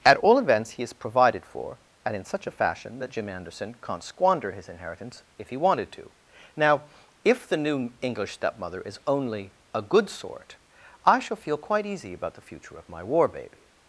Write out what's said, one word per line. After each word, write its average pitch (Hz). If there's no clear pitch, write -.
"At 131
all 226
events 113
he -
is 117
provided 113
for, -
and 107
in 95
such -
a -
fashion 101
that 131
Jim 104
Anderson 92
can't 92
squander 160
his 98
inheritance 87
if 104
he 127
wanted 156
to. -
Now, 151
if 247
the 175
new 143
English 107
stepmother 90
is -
only 117
a 110
good 190
sort -
I 233
shall 247
feel 147
quite 208
easy 160
about 85
the -
future 76
of -
my 85
war 139
baby. 67